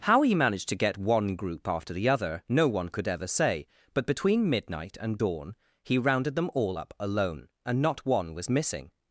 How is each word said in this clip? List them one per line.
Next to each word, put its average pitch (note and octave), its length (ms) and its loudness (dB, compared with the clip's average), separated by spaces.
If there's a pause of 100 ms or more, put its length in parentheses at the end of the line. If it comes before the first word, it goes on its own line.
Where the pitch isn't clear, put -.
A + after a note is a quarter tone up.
How A#3+ 220 6
he B3+ 100 4
managed B2 360 2
to G#2 60 -2
get G2+ 220 0
one G2+ 380 2
group F2 320 -6
after E2+ 260 -4
the G2 160 0
other, F2+ 400 -2
no D3+ 180 4
one F#2 220 -2
could F#2 180 -4
ever F2+ 200 -4
say, F#2+ 400 0 (260)
but C3 140 0
between G3+ 420 2
midnight F2+ 500 -4
and A2 200 -4
dawn F2 380 -2 (280)
he B2+ 140 2
rounded C3 380 2
them E3 180 0
all F#2+ 260 0
up D#2 240 -10
alone, G2 480 -2 (160)
and B2 160 0
not D3+ 240 -2
one F#2 300 0
was F2+ 160 -6
missing. A#2+ 400 -2 (200)